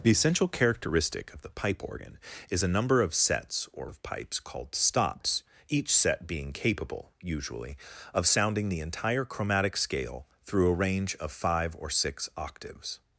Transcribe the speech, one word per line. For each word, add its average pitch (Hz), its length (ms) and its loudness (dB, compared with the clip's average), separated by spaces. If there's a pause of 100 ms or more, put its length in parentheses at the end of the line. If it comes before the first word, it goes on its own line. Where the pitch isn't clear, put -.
The 120 80 8
essential 170 360 4
characteristic - 840 2
of - 120 -16
the - 80 -12
pipe - 320 -2
organ - 340 -10 (320)
is 95 140 0
a 95 40 2
number 120 340 4
of 87 120 0
sets - 580 0
or 64 160 -10
of 60 160 -12
pipes - 380 -8
called - 340 -10
stops, - 720 0 (240)
each 143 280 0
set - 300 2
being 71 260 -4
capable - 600 -2 (100)
(usually) 69 560 -6 (340)
of 92 140 2
sounding 104 440 2
the 85 100 0
entire 113 460 -2
chromatic 101 520 0
scale 64 480 -4 (160)
through 92 260 4
a 87 100 4
range 95 400 0
of 78 140 -6
five 82 440 0
or 76 160 -8
six - 440 -2
octaves. - 640 -10 (160)